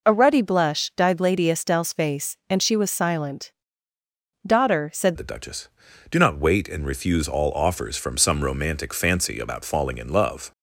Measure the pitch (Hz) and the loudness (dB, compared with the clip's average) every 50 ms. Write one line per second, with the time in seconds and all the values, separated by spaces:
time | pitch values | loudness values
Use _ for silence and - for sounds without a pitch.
0 | _ 220 214 208 247 285 302 269 208 - 185 180 165 151 151 - - - _ - | _ 4 6 6 6 6 6 4 2 2 2 2 2 2 0 -2 -6 -6 _ 2
1 | 180 185 185 165 185 180 185 185 170 165 160 - - - 175 165 170 - - - | 2 2 2 2 2 0 2 2 2 0 0 0 0 0 0 0 0 -4 -2 -2
2 | 160 151 143 151 - - - _ _ _ 190 196 - - 226 214 202 190 - - | -2 -2 -2 -4 -6 -8 -10 _ _ _ -2 0 0 0 2 0 0 -2 -2 -2
3 | 180 170 170 160 147 143 139 - - - _ _ _ _ _ _ _ _ _ _ | 0 0 0 -2 -4 -6 -8 -10 -14 -18 _ _ _ _ _ _ _ _ _ _
4 | _ _ _ _ _ _ _ _ _ 190 220 233 262 247 190 151 147 156 - - | _ _ _ _ _ _ _ _ _ 2 2 4 4 2 2 0 -2 -6 -6 0
5 | - 185 170 - 65 - - - - - - - - _ _ _ _ - - - | 0 0 0 0 -10 -10 -10 -12 -12 -12 -12 -12 -14 _ _ _ _ -20 -20 -20
6 | - - - 170 175 110 73 73 76 80 92 104 - - - 80 71 69 67 - | -12 -2 2 4 4 2 2 2 2 4 4 4 0 -4 -8 -6 -4 -4 -4 -2
7 | - 90 87 82 71 - 65 73 76 71 - 71 76 87 87 - 60 55 - - | 0 0 2 2 0 -2 -2 0 0 0 0 2 0 0 0 0 -8 -8 -8 -6
8 | - 67 62 - - 95 78 73 69 67 67 69 73 80 80 - - - - - | -6 -6 0 0 2 2 2 0 0 -2 -2 -2 -4 -4 -4 -6 -8 -8 -6 -2
9 | - 87 90 90 - - 52 57 58 58 62 - - - - 78 71 65 64 60 | 0 0 0 0 -2 -4 -6 -8 -8 -8 -8 -10 -6 -4 -2 -2 -2 -2 -4 -8
10 | 58 62 76 101 98 62 - 65 - - _ _ | -8 -2 0 0 0 0 -2 -10 -14 -18 _ _